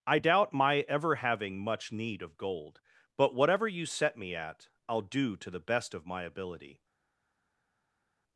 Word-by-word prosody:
"I 150 - +6
doubt 165 +4 +5
my 140 +1 +4
ever 155 +2 +2
having 110 -6 -1
much 110 +2 -4
need 110 -2 -6
of 80 -1 -13
gold, 85 -6 -7 0.4
but 140 -2 +4
whatever 190 - +5
you 170 -6 -4
set 150 -3 0
me 90 -4 -7
at 80 -1 -9 0.2
I'll 115 -2 0
do 120 +1 -1
to 90 - -13
the 90 - -8
best 120 0 -1
of 80 - -10
my 90 0 -6
ability." 85 -6 -11
115 Hz, 165 wpm, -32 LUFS, 90-145 Hz, 0.4 s, I